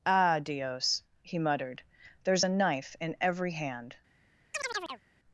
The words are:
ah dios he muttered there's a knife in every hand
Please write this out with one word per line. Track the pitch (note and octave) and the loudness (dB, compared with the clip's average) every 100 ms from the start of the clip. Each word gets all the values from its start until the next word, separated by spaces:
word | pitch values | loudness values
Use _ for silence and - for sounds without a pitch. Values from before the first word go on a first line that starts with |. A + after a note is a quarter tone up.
ah | F#3 F#3+ F3+ D#3+ | 4 6 6 4
dios | D3+ C#3+ C3 B2+ - - _ _ | 0 -4 -4 -2 -2 -2 _ _
he | - F3 | -6 -2
muttered | D#3 C#3+ C3 B2 - _ - - | 0 0 -2 -10 -18 _ -20 -6
there's | - F#3 | 2 2
a | F#3 | 4
knife | F#3+ F#3+ C3+ - - | 4 2 2 -4 -8
in | E3 - | -6 0
every | F#3 F3+ F3+ | -2 0 -4
hand | D#3+ D3 A#2+ A#2+ - _ _ _ _ _ D5+ C5 G#4+ E4+ A#3 _ _ _ | -4 -6 -8 -12 -18 _ _ _ _ _ -10 -8 -8 -10 -14 _ _ _